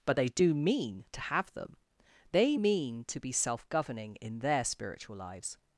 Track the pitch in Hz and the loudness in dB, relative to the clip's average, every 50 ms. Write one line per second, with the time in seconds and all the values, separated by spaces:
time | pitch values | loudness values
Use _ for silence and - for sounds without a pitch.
0 | _ - 135 147 127 123 - - 180 175 156 147 147 180 262 277 156 110 95 95 | _ 0 2 2 2 2 4 4 6 6 6 4 2 2 2 2 -2 -4 -6 -10
1 | - _ - - - - 147 175 196 - _ - - - - _ _ _ _ _ | -14 _ -10 -8 -6 -2 -2 -2 -2 -2 _ -10 -10 -10 -12 _ _ _ _ _
2 | _ _ - - _ - - 175 233 285 302 247 208 208 208 185 147 123 113 117 | _ _ -20 -20 _ 2 4 4 6 6 4 4 4 4 4 4 0 -2 -4 -6
3 | 117 - - 139 - 131 123 - - 123 117 113 - _ - 156 151 - 127 113 | -8 -8 -8 -8 -6 -4 -2 -2 0 0 -2 -4 -6 _ -2 -2 0 -2 -6 -8
4 | 107 107 104 - - 113 113 113 120 143 147 135 120 - - - 110 101 - - | -8 -10 -12 -10 -8 -8 -6 -2 0 2 2 2 2 0 -4 -4 -6 -8 -8 -10
5 | - - 107 98 92 90 92 92 - - - _ _ _ _ | -12 -14 -12 -10 -10 -10 -12 -10 -10 -12 -12 _ _ _ _